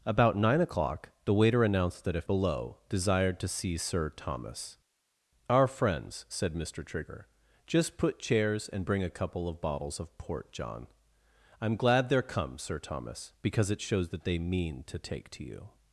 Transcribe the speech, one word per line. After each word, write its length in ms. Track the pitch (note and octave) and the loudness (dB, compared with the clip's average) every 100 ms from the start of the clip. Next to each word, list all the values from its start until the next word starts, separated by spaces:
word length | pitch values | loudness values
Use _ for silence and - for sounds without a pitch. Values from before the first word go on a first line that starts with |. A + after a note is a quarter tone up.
About 320 | - G#2+ A#2 | 0 4 4
nine 260 | G2+ A2 D3 | 6 4 4
o'clock 500 | F3 - C#2 - - _ | 2 0 0 -2 -12 _
the 80 | - | 2
waiter 300 | G2+ A2 A#2+ | 6 6 6
announced 420 | A2 F#2+ F2+ - | 4 4 2 -2
that 100 | - | -4
a 80 | E2 | -4
below 560 | - G2 F#2 C2+ A#1+ - _ | 0 2 2 0 -6 -12 _
desired 500 | G2 F#2 F#2 F#2+ F2+ | -2 2 2 2 0
to 80 | F#2+ | -6
see 280 | - G2 E2 | -4 -4 -4
Sir 320 | - F2+ D#2 | -2 -2 -2
Thomas. 720 | - - C2+ A1+ A#1+ - - _ _ _ _ _ _ - | -4 -6 -6 -8 -12 -14 -16 _ _ _ _ _ _ 4
"Our 160 | B2 C3 | 4 4
friends," 580 | - A#2 D2 G1+ - - | 2 0 0 -6 -14 -12
said 240 | - F#2 | -4 -4
Mister 280 | D#2+ D#2 - | -2 -6 -8
Trigger. 440 | D2 E2 D2+ - - _ _ _ - | -8 -8 -8 -14 -18 _ _ _ 0
"Just 320 | D#3+ E3 - | 0 0 0
put 200 | E3+ - | -2 -2
chairs, 500 | - A2+ G#2+ G#2+ - | 2 2 4 0 -4
and 180 | G2+ F2+ | -6 0
bring 160 | G2 | 0
a 80 | F2+ | 0
couple 360 | - F2+ F#2 F2 | -4 -4 -2 -4
of 140 | D#2+ | -4
bottles 400 | D#2+ C#2+ D2 - | -4 -4 -6 -8
of 160 | E2 - | -12 -12
port, 340 | - D2+ - | -8 -8 -8
John. 360 | - A#1+ A1 B1 _ _ _ _ _ _ _ | -10 -10 -10 -14 _ _ _ _ _ _ _
I'm 160 | A2 A2 | -2 2
glad 320 | B2 B2+ B2+ | 4 4 4
they're 140 | C3+ | 0
come, 340 | - - C#2+ B1+ | 2 -4 -4 -8
Sir 220 | - D2+ | -8 -8
Thomas, 560 | - C#2 A#1 - - _ | -6 -8 -8 -12 -16 _
because 260 | G#2+ A#2 G2+ | -2 0 0
it 140 | G#2 | -2
shows 260 | - G2+ F2 | 0 0 0
that 160 | F2 | -4
they 140 | - F2 | -2 -2
mean 440 | E2+ F#2 E2 C2+ | 0 -2 -2 -6
to 120 | - F2 | -10 -12
take 320 | - C2+ - | -8 -10 -10
to 120 | - | -14
you." 280 | B1+ G1+ G2+ _ _ | -12 -12 -16 _ _